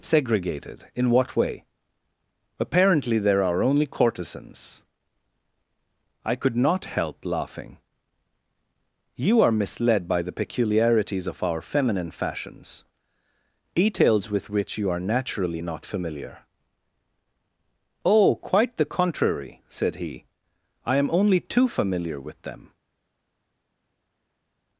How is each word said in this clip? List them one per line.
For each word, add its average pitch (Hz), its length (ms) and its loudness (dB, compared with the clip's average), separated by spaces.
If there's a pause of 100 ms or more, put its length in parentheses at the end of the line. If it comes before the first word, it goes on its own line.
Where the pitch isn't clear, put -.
"Segregated? 98 920 0
In 123 160 2
what 123 240 2
way?" 80 280 0 (960)
"Apparently 151 600 2
there 101 240 4
are 90 180 0
only 143 240 2
courtesans." 82 960 -4 (1400)
I 120 100 0
could 123 200 -2
not 147 300 2
help - 380 -4
laughing. 73 540 -6 (1400)
"You 208 260 2
are 131 100 6
misled 107 560 0
by 87 160 0
the 87 100 -6
peculiarities 107 920 0
of 85 160 -6
our 85 180 -2
feminine 104 480 -2
fashions - 760 -8 (920)
details 139 540 2
with 104 200 -4
which 101 280 -2
you 101 120 -2
are 87 100 -2
naturally 92 600 -2
not 85 260 -8
familiar" 78 540 -8 (1700)
"Oh, 190 300 6
quite - 420 0
the 151 80 2
contrary," 92 840 -2
said 87 280 -2
he, 80 280 -8 (600)
"I 131 100 0
am 143 140 0
only 190 320 2
too 254 260 2
familiar 87 540 -2
with 73 220 -12
them. 58 280 -12 (2000)